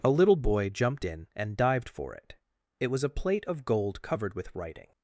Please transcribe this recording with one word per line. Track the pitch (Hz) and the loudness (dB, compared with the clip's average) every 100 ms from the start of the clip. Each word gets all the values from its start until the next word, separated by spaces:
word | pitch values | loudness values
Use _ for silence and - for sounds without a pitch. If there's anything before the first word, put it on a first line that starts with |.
A | 127 | 4
little | 147 190 | 6 6
boy | 185 113 104 98 | 6 4 2 0
jumped | 98 120 143 | 0 0 0
in | 90 80 82 - | -8 -8 -12 -8
and | 104 101 | -6 2
dived | 123 131 - | 2 2 -4
for | - 67 | -10 -10
it. | 50 _ - _ _ _ _ | -10 _ -20 _ _ _ _
It | 127 | -2
was | 131 | -2
a | 139 | -2
plate | - 185 202 | -2 0 -2
of | - 165 127 | -2 -6 0
gold | 110 101 - | 0 0 -6
covered | - 107 104 | -6 -4 -4
with | 90 - 92 | -6 -8 -10
writing. | 82 - - _ | -10 -12 -20 _